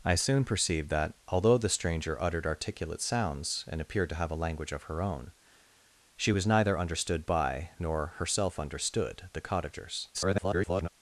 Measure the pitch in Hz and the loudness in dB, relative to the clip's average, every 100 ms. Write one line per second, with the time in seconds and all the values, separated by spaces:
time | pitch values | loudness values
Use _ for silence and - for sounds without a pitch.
0 | 90 87 - 139 127 101 - 80 73 76 | 2 2 4 2 2 2 2 0 0 0
1 | 80 - - 92 107 123 104 - 90 82 | 0 -6 -2 4 6 6 4 0 0 0
2 | 80 78 87 82 78 76 - - 82 - | -2 0 0 0 -2 -2 -6 -6 -6 -4
3 | - 120 98 71 - - - 80 76 107 | -2 0 0 -2 -4 -6 -4 -6 -2 0
4 | 85 80 82 80 82 80 76 71 - 80 | 0 0 -2 0 -2 -2 -6 -8 -6 -2
5 | 98 71 60 - - - _ _ _ _ | -2 -4 -8 -16 -20 -20 _ _ _ _
6 | _ - - 101 101 110 101 85 85 82 | _ -2 2 4 4 4 4 2 0 -2
7 | - 82 78 82 69 65 87 - 85 78 | 0 -2 2 2 2 -2 -8 -6 -2 -2
8 | 73 - 85 - 95 - 73 73 - 117 | -2 -4 -2 0 0 -2 -6 -4 -2 -2
9 | 73 - 90 80 - 95 76 - - - | -2 -6 -12 -10 -4 -2 -2 -10 -10 -10
10 | - - 92 98 95 92 101 92 82 _ | -8 -2 0 0 0 0 0 -2 -2 _